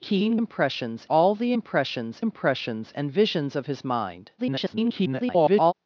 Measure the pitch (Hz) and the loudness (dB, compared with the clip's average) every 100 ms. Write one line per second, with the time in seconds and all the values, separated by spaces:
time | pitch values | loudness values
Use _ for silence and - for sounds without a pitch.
0 | - 196 208 226 226 - 143 - 120 113 | 0 0 2 0 -2 0 -2 0 -6 -8
1 | - 156 180 208 240 240 - 160 131 135 | 0 4 4 2 0 -2 0 0 0 -4
2 | 117 113 226 - 160 131 - 110 110 - | -6 -4 -6 0 0 0 -4 -8 -8 -6
3 | 143 143 214 170 143 143 135 131 131 120 | -2 2 2 2 -2 -4 -6 -8 -4 -2
4 | 98 87 101 _ 247 139 190 220 233 - | -4 -10 -20 _ -6 -4 -4 -2 -2 0
5 | 185 131 247 180 151 202 165 - | -2 -2 0 2 4 4 4 2